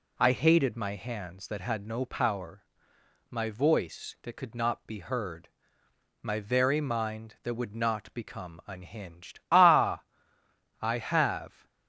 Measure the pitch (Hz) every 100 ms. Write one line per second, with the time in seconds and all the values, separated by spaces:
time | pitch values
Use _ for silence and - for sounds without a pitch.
0 | _ _ 123 127 160 170 135 110 101 101
1 | 123 113 90 95 - 104 95 110 104 117
2 | 127 - 123 101 82 98 _ _ _ _
3 | _ _ _ 117 113 107 147 147 87 -
4 | - - 120 - 117 117 117 - - 104
5 | 87 127 98 82 82 _ _ _ _ _
6 | _ _ 117 107 104 127 131 151 143 117
7 | 110 110 110 - 127 117 113 110 117 110
8 | - - - 110 90 82 - 92 90 110
9 | 92 85 90 - _ 180 175 151 107 90
10 | _ _ _ _ _ _ _ _ 113 120
11 | - 165 131 87 80 _ _ _